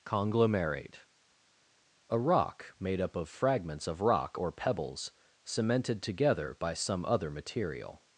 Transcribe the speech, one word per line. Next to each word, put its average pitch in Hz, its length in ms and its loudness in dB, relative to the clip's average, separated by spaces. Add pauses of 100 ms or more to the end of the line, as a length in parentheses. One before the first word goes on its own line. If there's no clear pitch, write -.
CONGLOMERATE., 104 1000 2 (1040)
A 117 100 2
rock 139 600 0
made 95 200 0
up 92 160 -2
of 85 140 -2
fragments 90 580 0
of 85 140 -4
rock 101 380 2
or 85 140 0
pebbles, 69 600 -4 (320)
cemented 117 580 0
together 87 580 0
by 85 140 -2
some 90 320 -2
other 104 240 2
material. 73 720 -6 (160)